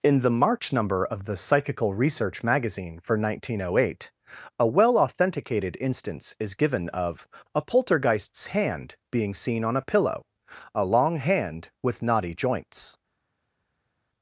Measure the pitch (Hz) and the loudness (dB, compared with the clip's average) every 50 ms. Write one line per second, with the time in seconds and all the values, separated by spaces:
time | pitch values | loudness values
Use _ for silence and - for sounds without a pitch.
0 | - 147 143 135 120 123 120 117 135 202 247 - - - 143 123 110 95 95 92 | 6 6 4 6 4 4 4 4 4 2 2 0 -2 0 0 0 2 2 0 0
1 | 95 - 117 101 98 104 101 - - - 147 143 143 - 110 - 117 104 95 101 | 0 -2 -4 -8 -6 -6 -6 -6 0 2 2 2 2 -2 -2 -2 -2 -2 0 0
2 | 127 156 - - 110 95 - - - 117 123 143 117 107 - - 92 85 82 85 | 0 0 0 0 -2 -4 -4 -2 0 0 0 0 0 -4 -6 -6 -8 -8 -10 -12
3 | _ - 113 107 107 107 104 - - - 117 101 95 87 90 120 127 92 78 _ | _ -2 0 0 0 -2 -2 -4 -6 -6 -4 -4 -2 0 2 2 2 2 -2 _
4 | - - _ _ _ - - - - - _ - 123 117 123 180 220 240 254 208 | -14 -18 _ _ _ -20 -20 -20 -20 -18 _ 0 0 2 4 4 4 6 6 4
5 | 147 127 - - 175 190 - 143 - - 120 104 92 90 82 - 127 131 123 - | 2 2 2 0 0 0 0 -6 -4 -2 -2 -2 -2 -2 -6 -4 -4 -4 -4 -4
6 | - 104 82 67 - - - _ 110 104 - - 151 151 135 101 85 85 - 90 | -6 -8 -8 -8 -10 -14 -8 _ -6 -6 0 0 0 2 2 -2 -2 -4 -4 -2
7 | 90 87 80 - - _ - - - _ _ 151 - - - 254 254 - 180 147 | -2 -2 -4 -6 -16 _ -20 -20 -20 _ _ -6 -4 2 2 2 4 4 0 2
8 | 135 127 110 104 - - _ - - - - 202 202 135 90 71 64 - - _ | 4 2 2 2 -2 -8 _ -8 -8 -4 -2 -2 0 0 -2 -6 -8 -14 -18 _
9 | _ _ - 120 107 101 95 - - 127 117 113 113 113 123 135 - - - 208 | _ _ -2 -2 0 0 -2 -4 -4 -2 -2 -2 -2 0 -2 -2 -2 0 0 2
10 | 165 107 - - - _ _ _ _ _ - - - - - 110 98 92 104 120 | 2 2 -2 -4 -12 _ _ _ _ _ -20 -20 -20 -6 -2 -2 0 4 4 4
11 | 139 160 170 151 117 151 196 170 107 82 78 82 - - _ _ - 123 113 - | 4 4 0 -2 0 0 0 0 0 -4 -6 -10 -12 -16 _ _ -2 -2 -2 0
12 | 117 117 117 110 92 85 87 - - 127 123 90 - _ - - - - - _ | 0 2 2 2 2 -2 -4 -2 -2 0 0 -2 -4 _ -12 -12 -12 -12 -16 _
13 | _ _ _ _ _ _ _ _ _ _ _ _ _ _ _ _ _ _ _ _ | _ _ _ _ _ _ _ _ _ _ _ _ _ _ _ _ _ _ _ _
14 | _ _ _ _ | _ _ _ _